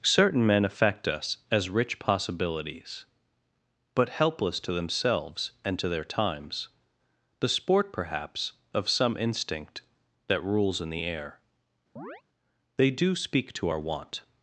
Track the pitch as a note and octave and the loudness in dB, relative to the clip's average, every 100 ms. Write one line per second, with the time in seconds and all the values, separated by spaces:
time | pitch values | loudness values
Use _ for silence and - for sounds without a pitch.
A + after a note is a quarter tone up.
0 | - - G3 C#3+ A2+ G2+ G2+ - G#2+ - | 4 4 4 4 6 6 4 4 2 4
1 | - D2+ - - _ G#2+ F2+ G2+ A#2+ - | -4 -4 -6 -10 _ 0 2 0 0 -2
2 | - G2 - F2 F2 D#2+ D2+ D2+ - - | 0 0 -2 -2 -2 -2 -6 -10 -16 -18
3 | - _ _ _ _ _ _ _ _ - | -18 _ _ _ _ _ _ _ _ 2
4 | B2 - D#3+ D#3+ F#2+ - - F2 E2 - | 2 2 0 2 -2 -2 -4 -2 -2 -2
5 | C3 F#2+ D2 D2+ - _ G2+ F#2+ F2+ E2 | 0 0 -2 -10 -10 _ -4 -2 -2 -2
6 | D2+ - G#2 D2 D2 - - _ _ _ | -2 -2 0 -2 -8 -12 -12 _ _ _
7 | _ _ _ _ B2 - - F#3+ G3+ - | _ _ _ _ -2 -2 2 2 2 -4
8 | E2+ D2+ D2+ - - _ _ - G2 - | -4 -6 -6 -8 -8 _ _ -2 0 2
9 | B2 A2+ A#2 A2+ - D#2 D#2 - _ _ | 2 2 -2 -2 -4 -6 -8 -18 _ _
10 | _ _ - C3 F#2 G#2 G2+ F2+ D#2+ E2 | _ _ 0 0 2 2 2 0 -4 -4
11 | E2+ D#2+ D2 - _ _ _ _ _ - | -4 -6 -8 -14 _ _ _ _ _ -16
12 | E4+ D#5 _ _ _ _ _ - C3+ C3 | -14 -16 _ _ _ _ _ 2 2 4
13 | F3+ F3+ - C3+ - - E2+ D#2+ D#2 D2+ | 0 0 0 -2 -2 -4 -2 -2 -2 -6
14 | C#2+ - _ _ | -6 -14 _ _